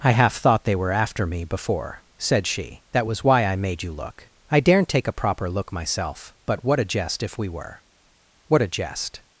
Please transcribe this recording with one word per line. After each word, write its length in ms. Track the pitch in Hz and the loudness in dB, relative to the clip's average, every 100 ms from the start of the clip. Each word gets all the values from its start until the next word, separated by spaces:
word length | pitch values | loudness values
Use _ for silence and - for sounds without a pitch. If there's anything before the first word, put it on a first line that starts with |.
"I 80 | 135 | 4
half 220 | 117 120 | 6 4
thought 280 | - 135 110 | 4 4 4
they 120 | - | 2
were 160 | 95 92 | 0 0
after 360 | 101 107 - 90 | 0 0 -2 -2
me 160 | 85 | -2
before," 600 | 80 95 - 92 - - _ _ | -4 -4 -2 -2 -4 -12 _ _
said 300 | - 123 87 | 0 0 0
she. 340 | - 78 - _ | -6 -8 -14 _
"That 140 | 127 | -2
was 180 | 113 110 | 0 2
why 220 | 131 127 | 4 4
I 100 | 101 | 4
made 280 | 95 98 87 | 0 -2 -4
you 80 | 90 | -8
look. 380 | 76 57 - - _ _ | -8 -12 -14 -20 _ _
I 100 | 151 | 2
daren't 300 | 139 190 180 | 6 4 4
take 180 | 139 - | 0 0
a 60 | |
proper 360 | - 107 92 92 | -2 -2 -2 -2
look 220 | 95 - | -4 -4
myself, 640 | 90 82 - 82 71 - _ | -6 -4 -4 -6 -8 -18 _
but 180 | - 107 | -4 -2
what 160 | 123 143 | 0 0
a 60 | |
jest 360 | 104 107 85 - | 0 -2 -4 -4
if 140 | 104 - | -6 -6
we 100 | 101 | -6
were! 340 | 82 - - _ _ _ _ _ _ _ | -6 -12 -16 _ _ _ _ _ _ _
What 140 | 151 | 2
a 60 | 101 | 2
jest!" 540 | - 82 - - - _ _ | -2 -6 -6 -10 -12 _ _